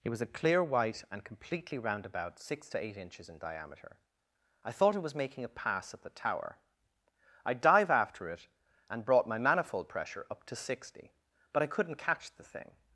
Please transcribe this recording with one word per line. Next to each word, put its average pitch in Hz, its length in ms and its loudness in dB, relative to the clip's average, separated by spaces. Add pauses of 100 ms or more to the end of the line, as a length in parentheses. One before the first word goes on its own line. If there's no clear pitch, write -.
It - 60 -2
was 113 120 -4
a 120 40 0
clear 170 380 2
white 117 480 2
and 104 120 -8
completely - 540 -8
roundabout 101 640 -4
six - 320 -8
to 87 120 -2
eight 104 140 -8
inches 87 320 -14
in 82 80 -16
diameter. 78 640 -12 (640)
"I 113 80 -6
thought 202 240 4
it 202 60 -2
was 151 140 -6
making 135 280 -4
a 117 60 -8
pass - 440 -4
at - 80 -18
the 85 80 -14
tower. - 480 -4 (880)
I 127 80 0
dive 170 360 6
after 107 400 2
it 85 180 -10 (420)
and 113 160 -6
brought 127 220 6
my 113 100 0
manifold 123 500 2
pressure - 440 -6
up - 140 -12
to - 100 -10
sixty, - 580 -10 (400)
but 151 100 4
I 151 40 2
couldn't 165 280 -2
catch - 400 -2
the - 80 -18
thing." - 320 -14 (200)